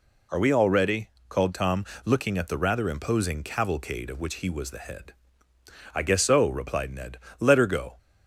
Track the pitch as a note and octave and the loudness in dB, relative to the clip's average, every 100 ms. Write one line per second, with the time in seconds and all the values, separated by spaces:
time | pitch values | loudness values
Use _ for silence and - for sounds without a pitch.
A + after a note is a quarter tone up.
0 | _ _ _ E2 A#2+ C3+ G#2 G2 F#2+ A2 | _ _ _ 0 2 4 6 4 2 -2
1 | A2 _ _ - F#2 F#2 F#2 F#2+ G2 - | -6 _ _ 0 0 0 0 0 -4 -8
2 | - C3 A2 F#2+ E2+ C#2+ F2+ A#2 G2+ D2 | 0 0 0 -4 -2 -2 0 0 -2 -4
3 | - A#2 F2+ D2+ C#2+ - G#2+ D2+ - B1 | -2 0 0 -4 -6 -4 -2 -2 -6 -10
4 | A#1+ C2+ E2 - F#2 D2+ C2+ - - A1+ | -8 -8 -8 -4 -6 -6 -8 -12 -14 -14
5 | - _ _ _ _ _ - - - D#2+ | -16 _ _ _ _ _ -20 -20 -8 -4
6 | D#2 F#2 - C#3 F2+ C2+ C2+ D2 C2+ C2 | 2 2 4 4 4 0 -4 -4 -4 -10
7 | B1 B1 - - A#2+ C3+ A#2 C#2+ - - | -14 -16 -20 -2 4 6 6 0 -4 -18
8 | _ _ | _ _